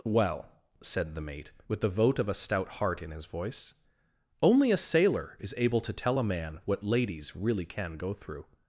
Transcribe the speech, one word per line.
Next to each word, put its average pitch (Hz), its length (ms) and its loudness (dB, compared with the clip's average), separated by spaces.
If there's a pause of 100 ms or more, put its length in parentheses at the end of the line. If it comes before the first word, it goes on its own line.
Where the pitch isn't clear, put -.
'Well,' 104 460 0 (320)
said 80 340 -2
the 80 60 -4
mate, 73 300 -10 (160)
with - 140 -2
the 107 80 2
vote 110 280 4
of 113 100 0
a 101 60 -2
stout 95 400 -2
heart 92 280 -2
in 82 100 -10
his 78 140 -10
voice, - 500 -8 (680)
'only 247 300 6
a 190 60 6
sailor 160 640 2
is 98 180 -6
able 120 240 2
to - 120 -6
tell 131 260 0
a 127 60 0
man 80 400 -4
what 98 180 0
ladies 101 540 -2
really 95 300 -2
can 82 320 -8
go 95 160 -4
through. 73 320 -12 (220)